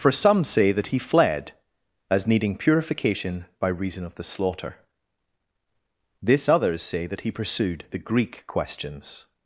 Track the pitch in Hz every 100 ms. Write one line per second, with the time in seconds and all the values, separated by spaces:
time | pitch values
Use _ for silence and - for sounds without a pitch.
0 | 143 - 202 208 156 - 98 101 - 127
1 | - 165 120 73 71 - _ _ _ _
2 | _ 98 107 113 104 98 - 160 156 -
3 | 120 98 95 90 87 _ 92 90 95 92
4 | 87 - - - 92 90 73 - _ _
5 | _ _ _ _ _ _ _ _ _ _
6 | _ _ 101 143 - 160 101 82 - 87
7 | 85 95 113 110 107 - 98 82 - 92
8 | - 117 110 - - - 73 - 71 73
9 | - - - _